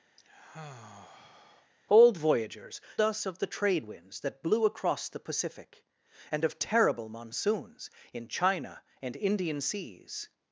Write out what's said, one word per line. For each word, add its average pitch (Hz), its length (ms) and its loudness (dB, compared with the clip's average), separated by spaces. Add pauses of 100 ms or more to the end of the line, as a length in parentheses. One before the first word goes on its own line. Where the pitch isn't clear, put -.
(1900)
Old 226 260 10
voyagers 117 640 0 (200)
us 214 260 0
of 175 120 -6
the 196 80 -2
trade 180 400 -2
winds 101 360 -14
that - 220 -6
blew 220 240 2
across 170 420 0
the - 120 -10
Pacific, - 680 -8 (440)
and 151 140 -2
of - 160 -2
terrible 143 480 2
monsoons 113 800 -6 (220)
in 117 160 -10
China 175 560 -2 (180)
and 127 140 -6
Indian 180 460 -2
seas. 104 680 -10 (220)